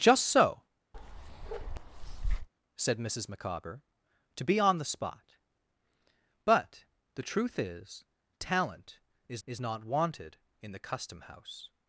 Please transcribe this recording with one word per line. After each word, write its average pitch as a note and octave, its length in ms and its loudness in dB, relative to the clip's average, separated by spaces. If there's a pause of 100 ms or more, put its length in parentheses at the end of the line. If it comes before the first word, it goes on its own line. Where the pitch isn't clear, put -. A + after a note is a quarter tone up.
'Just B3+ 240 8
so,' - 380 6 (2000)
said A#2 240 0
Missus A2+ 300 -4
Micawber. F#2 520 -8 (540)
'To - 80 -8
be G3 160 4
on F#3+ 200 6
the C#3+ 60 -4
spot. - 500 -8 (1080)
But, - 400 4 (300)
the - 80 -8
truth - 360 -2
is, F2+ 460 -8 (340)
talent C#3 640 -4 (300)
is A#2+ 180 -10
is B2 120 -10
not A2+ 240 -4
wanted B2 540 -2 (240)
in G#2+ 120 -12
the F#2+ 80 -10
Custom - 400 -8
House. - 480 -16 (200)